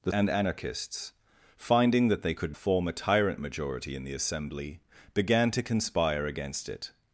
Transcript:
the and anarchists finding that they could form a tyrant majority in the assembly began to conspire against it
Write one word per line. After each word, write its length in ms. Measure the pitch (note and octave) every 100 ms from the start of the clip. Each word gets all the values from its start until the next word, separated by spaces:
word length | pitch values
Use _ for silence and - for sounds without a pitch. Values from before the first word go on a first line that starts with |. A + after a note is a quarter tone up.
the 80 | F#2+
and 160 | G2+ G2+
anarchists 800 | G2+ G2 - - - - - - _ _ _ _ _
finding 500 | - A#2+ B2 B2 A#2+
that 140 | F#2
they 120 | E2+
could 220 | D#2+ D#2+
form 320 | D2+ G2 F#2 F2
a 60 |
tyrant 480 | - - G#2 G2+ -
majority 560 | C#2+ D2 C#2+ B1+ C#2 C2+
in 80 |
the 100 | C2+
assembly 680 | C2+ - D#2+ D2 C#2+ C#2+ D#2 _ - -
began 360 | - G2 A2+ A#2
to 140 | A#2
conspire 640 | - A2+ - F2+ E2 D2 D2
against 420 | C#2 C#2+ - -
it 240 | G1+ - _ _